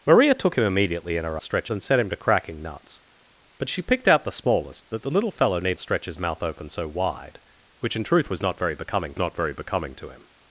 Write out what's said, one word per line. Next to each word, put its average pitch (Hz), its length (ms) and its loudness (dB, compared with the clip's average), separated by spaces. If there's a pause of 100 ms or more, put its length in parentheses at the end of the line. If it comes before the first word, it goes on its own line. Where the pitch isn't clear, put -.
Maria 247 280 8
took 185 240 0
him 123 60 4
immediately 90 540 0
in 80 80 -2
her 80 160 -4
stretch, - 280 -4
and 104 140 -4
set 135 160 2
him 107 100 0
to 87 80 -4
cracking 85 440 0
nuts, 78 400 -14 (560)
but - 120 -6
she - 120 -6
picked 254 260 2
out 160 160 6
the - 80 -4
smallest, 80 580 0
that 113 120 -6
the 139 100 -4
little 202 200 0
fellow 98 280 2
need 90 200 -2
stretch - 280 -4
his 85 140 -10
mouth 85 220 -2
open 78 260 -6
so 80 200 -6
wide, 80 520 -6 (400)
which 117 160 -4
in 110 80 -2
truth 170 260 2
was 90 120 -4
not 92 160 -2
very 85 160 0
becoming 85 440 -4
not 87 160 -2
very 80 160 -2
becoming 73 420 -6
to 73 160 -14
him. 64 180 -20 (240)